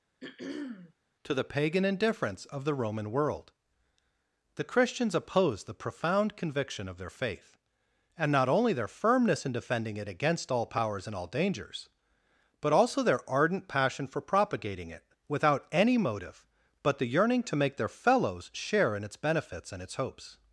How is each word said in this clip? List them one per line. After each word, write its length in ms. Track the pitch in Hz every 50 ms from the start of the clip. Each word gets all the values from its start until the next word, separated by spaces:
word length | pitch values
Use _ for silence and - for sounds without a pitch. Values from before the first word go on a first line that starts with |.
| _ _ _ _ 254 - - - 254 277 294 294 294 254 220 185 175 160 _ _ _ _ _ _ _
To 80 | - 147
the 80 | 127 123
pagan 420 | - - 143 151 160 156 190 190
indifference 600 | 196 190 185 220 226 226 - - 110 95 - -
of 180 | - - 143 135
the 80 | 156 147
Roman 380 | 131 117 107 107 110 104 107
world 420 | 110 139 151 139 101 76 - - _ _ _ _ _ _ _ _ _ _ _ _ _ _ _ _ _ _ _ _ _
the 80 | - 147
Christians 500 | - - 240 254 247 - - 247 220 175
opposed 540 | 156 - - - - 190 160 110 - -
the 180 | - - _ -
profound 500 | 117 - - - 165 185 202 214 214 -
conviction 540 | - - 160 131 143 135 - - - 101 92
of 80 | 90
their 140 | 87 92 87
faith, 440 | - - 135 117 90 - _ - _ _ _ _ _ _ _ _ _ _ _ _ _
and 120 | - 160 147
not 200 | 143 135 131 123
only 240 | 147 196 247 233 180
their 160 | 123 107 -
firmness 560 | - - - 214 247 262 240 214 156 - -
in 80 | 131 120
defending 420 | 117 - - 127 117 110 110 104
it 140 | 104 104 104
against 420 | 92 87 139 151 170 170 - -
all 140 | 135 120 110
powers 420 | - - 117 113 110 104 98 -
and 80 | 113 107
all 120 | 92 104
dangers, 600 | 95 - 131 175 202 170 104 87 - - - - _ _ _ _ _ _ _ _ _ _ _ _ _ _ _
but 120 | - 147 147
also 300 | 170 233 240 - 277 254
their 260 | 214 135 123 - -
ardent 400 | 131 135 151 165 185 196 - -
passion 380 | - 135 135 127 - - 139
for 140 | - - 147
propagating 680 | - - - 196 208 202 - 113 - 104 98 90 87 82
it 160 | 82 82 _ _ _ _ _ _
without 380 | 147 139 - 151 143 127 - _
any 280 | - 160 208 240 254 240
motive 480 | 190 123 104 98 90 80 - - _ _ _ _ _ _ _ _
but 160 | - 147 135
the 100 | - 135
yearning 360 | 120 123 165 208 233 247 247 233
to 120 | - -
make 220 | 147 143 135 -
their 120 | - 113 104
fellows 600 | - - - 240 262 254 160 107 90 87 - - -
share 420 | - - - - 214 175 123 104
in 80 | 101 104
its 120 | 104 -
benefits 560 | - - 151 160 156 - - 92 82 - -
and 120 | 101 90 92
its 120 | - -
hopes. 440 | - - 104 - - - - - _ _ _